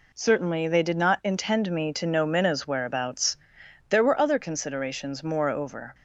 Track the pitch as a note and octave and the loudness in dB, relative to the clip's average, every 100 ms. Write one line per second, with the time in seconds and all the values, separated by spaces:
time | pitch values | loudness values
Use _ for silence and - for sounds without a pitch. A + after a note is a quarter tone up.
0 | _ - - A3 F3 D#3+ D#3+ E3+ E3 E3+ | _ -2 2 4 2 0 2 2 2 2
1 | F3 G3 G3+ F#3+ - A3 G3 E3 D#3 D3 | 4 2 0 -2 0 0 0 -2 -2 -2
2 | E3+ D#3+ D#3 E3+ F#3 C#3 - C3 B2 C3 | 0 0 2 2 2 0 -2 -4 -2 -4
3 | B2+ B2 - - _ - - - _ G#3+ | -4 -2 -4 -4 _ -20 -20 -20 _ 2
4 | A#3+ - D4 C#4+ - D#3 D3+ C3+ C3+ C3+ | 4 4 2 2 -2 -6 -6 -4 -6 -6
5 | C#3 C3+ D#3+ D#3 D3 C3+ C#3 A#2 A#2+ - | -8 -6 -4 0 0 -2 -6 -10 -14 -16